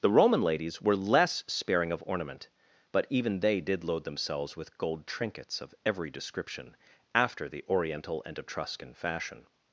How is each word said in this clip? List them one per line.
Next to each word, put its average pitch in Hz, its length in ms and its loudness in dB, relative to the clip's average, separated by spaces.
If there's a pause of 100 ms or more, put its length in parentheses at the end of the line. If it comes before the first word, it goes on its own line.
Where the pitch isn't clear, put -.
The 104 80 4
Roman 170 320 6
ladies 82 400 0
were 101 140 4
less 113 500 4
sparing 87 460 0
of 82 160 -2
ornament, 78 400 -4 (460)
but 95 160 4
even 117 320 0
they 104 180 2
did 87 240 -2
load 82 220 -2
themselves 73 500 -6
with - 220 -12
gold 80 280 -4
trinkets - 560 -6
of - 140 -14 (100)
every 95 240 0
description - 680 -10 (360)
after 120 360 0
the 73 200 -10
Oriental 82 560 0
and 76 140 -8
Etruscan 71 540 -8
fashion. 82 520 -6 (280)